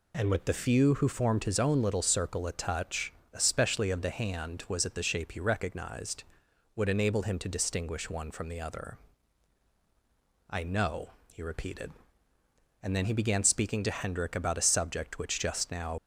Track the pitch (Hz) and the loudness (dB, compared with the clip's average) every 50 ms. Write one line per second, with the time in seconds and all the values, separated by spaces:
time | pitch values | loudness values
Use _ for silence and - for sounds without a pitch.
0 | _ _ - - 107 101 98 92 - - 90 - - 127 123 127 139 143 139 - | _ _ -4 0 2 2 2 2 2 0 -2 0 2 4 6 6 6 6 6 4
1 | 143 123 - - 123 117 110 107 - 110 98 107 117 147 151 139 113 101 95 92 | 2 0 2 2 2 2 2 2 2 2 2 2 4 4 4 4 4 2 2 2
2 | - - - 101 87 - - 92 87 87 - - - - 87 82 87 - - - | 2 2 2 2 0 0 -2 -2 -2 -2 -4 -4 -4 -2 -2 -2 -4 -4 -4 -4
3 | - - - - _ _ - - - - - - 123 - - - 107 95 92 90 | -4 -6 -8 -16 _ _ -4 2 2 2 4 4 2 2 2 0 2 2 2 0
4 | 87 90 - - 120 98 90 85 78 82 85 92 - - 95 85 - 92 - 87 | -2 -4 -2 -2 -4 -2 -2 -4 -6 -6 -8 -10 -6 -4 -2 0 0 -2 0 -2
5 | 82 - - 85 78 - - - 87 110 113 - - 92 - 90 82 82 - - | -2 0 0 -2 -4 -4 -8 -2 0 0 0 0 -2 -4 -4 -6 -8 -8 -8 -8
6 | - - - - - - - - _ _ _ _ _ _ _ - 104 98 98 104 | -8 -8 -8 -10 -12 -20 -20 -20 _ _ _ _ _ _ _ 0 2 2 4 4
7 | 104 104 104 107 95 110 98 87 - 95 90 87 - - - 95 82 80 82 - | 4 4 2 2 0 0 -2 -2 -2 -4 -2 -2 -2 0 -2 -2 -2 -2 -4 -6
8 | - - 90 82 78 76 - - 85 82 85 85 80 78 - - - - - - | -4 -6 -6 -6 -6 -8 -8 -8 -8 -8 -6 -6 -6 -6 -8 -8 -10 -10 -12 -16
9 | - _ _ _ _ _ _ _ _ _ _ _ _ _ _ _ _ _ _ _ | -20 _ _ _ _ _ _ _ _ _ _ _ _ _ _ _ _ _ _ _
10 | _ _ _ _ _ _ _ _ _ - - 92 85 82 90 104 104 82 87 87 | _ _ _ _ _ _ _ _ _ -6 -4 -4 -2 0 0 2 2 0 0 -4
11 | - - - - - _ - - 82 82 80 - - 92 95 - - - - - | -8 -10 -16 -20 -20 _ -12 -8 -8 -6 -6 -4 -6 -6 -6 -8 -10 -10 -12 -18
12 | - _ _ _ _ _ _ _ _ _ _ _ _ _ _ _ - 98 95 95 | -20 _ _ _ _ _ _ _ _ _ _ _ _ _ _ _ -4 0 0 2
13 | 98 110 113 113 107 113 101 98 98 - - - 110 - - 107 98 107 - - | 2 2 2 2 4 4 2 4 4 4 4 4 0 0 0 0 0 -2 -2 -2
14 | - 98 90 90 85 82 - 90 87 87 85 85 - - - 92 87 85 - 82 | -4 -2 -2 -2 -2 -2 -2 -2 0 0 0 2 2 2 4 2 0 0 -4 -6
15 | 78 - - - 82 - - - - 82 - - - - 87 87 82 80 82 82 | -6 -6 -6 -8 -4 -4 -2 -2 0 -2 0 -2 -4 -4 -4 -6 -4 -4 -6 -6
16 | _ | _